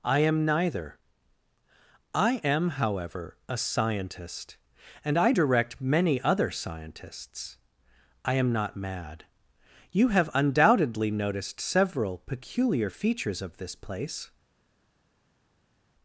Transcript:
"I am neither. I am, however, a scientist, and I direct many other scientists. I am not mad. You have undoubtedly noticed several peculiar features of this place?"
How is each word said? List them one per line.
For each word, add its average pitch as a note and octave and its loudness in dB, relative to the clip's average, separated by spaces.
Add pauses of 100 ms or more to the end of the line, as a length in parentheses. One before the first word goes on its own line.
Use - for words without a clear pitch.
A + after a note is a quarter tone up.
"I C3 2
am D#3 2
neither. D3+ -2 (1160)
I A3 2
am, D#3 2
however, G2 -4 (100)
a A#2+ -4
scientist, G2+ -4 (480)
and D3 0
I F#3+ 4
direct C3+ 2
many C#3+ 2
other D3+ 2
scientists. - -12 (680)
I C3 2
am B2+ 2
not G#2+ -2
mad. F2+ -8 (680)
You A#3 4
have F#3+ 2
undoubtedly C#3 4
noticed G2+ -4
several D3 0
peculiar C3 -2
features G3+ -4
of F#2 -8
this - -10
place?" - -8 (1700)